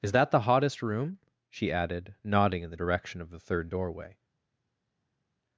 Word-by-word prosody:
Is 100 - -3
that 130 +3 +6
the 155 - +6
hottest 130 +4 +3
room?" 125 - -3 0.3
she - - -3
added, 90 +3 -3
nodding 100 -4 +3
in 85 - -11
the 85 - -12
direction 90 +1 -2
of 85 0 -13
the 85 - -16
third 85 -2 -3
doorway. 90 -2 -6
95 Hz, 160 wpm, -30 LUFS, 85-120 Hz, 0.3 s, that